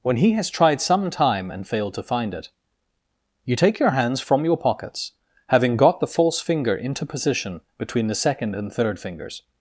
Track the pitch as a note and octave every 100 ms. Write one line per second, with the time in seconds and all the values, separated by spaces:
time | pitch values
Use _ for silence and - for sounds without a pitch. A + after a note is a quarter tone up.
0 | B2+ A#2+ G#3+ A3 F#3 - D#3+ C#3+ - F#3
1 | F#3 - C#3+ G2+ F#2 G2 G2 A2 G2+ G2+
2 | - B2 A2 E2+ - _ _ _ _ _
3 | _ _ _ _ - B2 F#3+ A3 C4+ C3+
4 | A#2+ C3 - C#3 D#3+ E3 B2+ G#2 - -
5 | - _ _ _ - B2+ B2 A#2 C#3+ F3+
6 | C#3+ - E3 - - D#3+ B2 G2 B2+ C3+
7 | D#3 C3+ - - G2+ F2 _ _ A2+ A#2+
8 | A2 G#2 D3 - A2 G2+ G#2 - A2+ F#2
9 | G2 E2 - - _ _